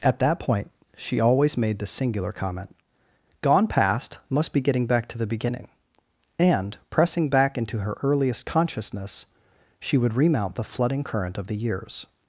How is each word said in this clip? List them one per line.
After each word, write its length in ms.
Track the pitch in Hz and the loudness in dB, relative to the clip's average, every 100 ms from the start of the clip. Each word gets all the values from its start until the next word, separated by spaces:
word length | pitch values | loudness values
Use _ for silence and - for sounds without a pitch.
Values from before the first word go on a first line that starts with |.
At 160 | 139 120 | 2 2
that 220 | 131 170 | 0 0
point, 320 | - 104 - _ _ - | 0 0 -2 _ _ -16
she 240 | - 117 | -4 2
always 380 | 113 131 147 - | 4 4 2 2
made 220 | 113 101 | -2 -2
the 60 | 101 | -4
singular 460 | - 131 104 92 | -2 -2 -2 -4
comment, 420 | - 95 90 98 _ _ _ _ _ _ _ | -4 -6 -6 -10 _ _ _ _ _ _ _
'Gone 260 | 139 156 220 | 4 4 4
past! 500 | - 98 110 - - _ | 2 2 2 -4 -14 _
must 240 | 135 160 | -2 0
be 80 | 143 | 0
getting 240 | 135 131 117 | 0 0 2
back 220 | 120 113 | 0 0
to 80 | 117 | -6
the 100 | 110 | -4
beginning,' 400 | 113 120 120 - _ _ _ _ _ _ - | -2 -2 -4 -10 _ _ _ _ _ _ 2
and, 400 | 180 117 190 - _ | 4 4 0 -8 _
pressing 400 | - 175 - 151 | 2 2 2 2
back 280 | 135 135 131 | 2 2 0
into 220 | 113 110 | -4 -2
her 180 | 101 - | -4 -2
earliest 440 | 135 143 135 117 - | 0 2 0 -2 -2
consciousness, 800 | 156 170 - - 101 98 - - _ _ _ _ _ | 0 0 -4 -8 -8 -8 -10 -14 _ _ _ _ _
she 200 | - 135 | 0 2
would 160 | 120 | 2
remount 420 | 113 165 131 98 87 | 2 2 2 -2 -4
the 80 | |
flooding 400 | 113 - 123 135 | -8 -2 -2 0
current 340 | 139 110 90 92 | -4 -4 -4 -6
of 100 | 98 | -6
the 100 | 104 | -4
years. 480 | 113 95 - - - _ | -2 -4 -6 -14 -14 _